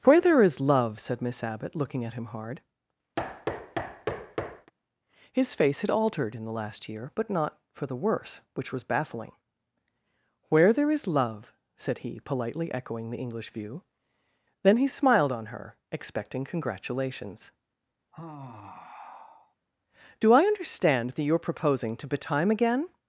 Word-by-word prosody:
"Where 285 +7 +10
there 335 -8 +8
is 180 -11 +5
love," 130 -6 +3
said 120 +3 -5
Miss 120 0 -5
Abbott, 110 +5 -6
looking 140 -4 -3
at 115 +1 -8
him 115 -1 -8
hard. 110 +3 -10 2.7
His 260 -1 0
face 140 0 +3
had 210 - -1
altered 210 - +1
in 115 -2 -10
the 110 - -7
last 110 -1 -7
year, 110 +7 -10
but 220 -1 -3
not 155 -6 -2
for 145 - -7
the 130 -2 -7
worse, - - -2
which - - -6
was - - -6
baffling. - - -3 1.1
"Where 170 +8 +8
there 290 +2 +2
is 300 -6 0
love," 125 - -1 0.2
said - - -4
he, - - -9
politely 140 +5 -4
echoing 115 -2 -6
the 120 - -7
English 115 -3 -8
view. 115 - -10 0.8
Then 200 +4 +8
he 275 +2 +4
smiled 245 - +4
on 115 -3 -6
her, - - -13
expecting 130 - -6
congratulations. 130 - -6 2.7
"Do 225 +2 +8
I 265 - +10
understand 180 - +2
that 150 - -3
you 150 +3 +2
are 170 - -4
proposing 135 -9 0
to 140 - -10
betime 150 +6 +1
again?" 240 - +2
140 Hz, 145 wpm, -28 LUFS, -, 2.7 s, Where